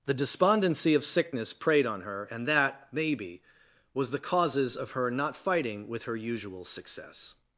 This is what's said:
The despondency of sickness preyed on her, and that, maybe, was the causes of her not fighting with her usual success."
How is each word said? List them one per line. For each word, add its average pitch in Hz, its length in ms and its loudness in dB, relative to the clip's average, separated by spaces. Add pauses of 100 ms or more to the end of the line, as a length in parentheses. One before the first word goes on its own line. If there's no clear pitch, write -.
The 139 80 0
despondency 165 800 4
of 143 100 4
sickness 131 500 2
preyed 147 320 2
on 104 160 -4
her, 101 280 -8
and 120 180 -6
that, 143 440 0
maybe, 127 500 -4 (520)
was 131 160 -2
the 139 80 -2
causes 139 580 2
of 131 160 -8
her 123 200 -2
not 139 260 -4
fighting 113 520 -2
with 117 160 -6
her 117 120 -4
usual 104 480 -6
success." - 680 -6 (240)